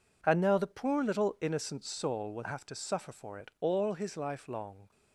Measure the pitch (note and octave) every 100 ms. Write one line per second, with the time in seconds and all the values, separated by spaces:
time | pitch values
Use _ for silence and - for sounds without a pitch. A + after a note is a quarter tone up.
0 | _ _ - E3 G3 G3 F#3+ - C4 C#4+
1 | B3 G3+ G#3 - D#3+ D#3 - C#3 - -
2 | D3+ A2+ G#2 A2 A#2 C#3 - C3 - F#3
3 | - - G#2 G2+ G2+ _ D#3+ F#3 G#3+ F3
4 | G3 D#3+ C#3+ C#3 - A#2 G#2 G2 G2+ _
5 | _